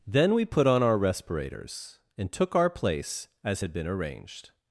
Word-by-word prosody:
Then 145 - +4
we 230 0 +3
put 150 -9 +3
on 125 -1 +6
our 115 -2 +5
respirators, 90 -8 -5 0.2
and 95 -2 -6
took 185 - -1
our 175 0 +5
place 80 - -4
as 100 -1 -3
had 95 -5 -5
been 85 -1 -6
arranged. 90 -7 -7
100 Hz, 180 wpm, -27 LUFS, 85-145 Hz, 0.2 s, on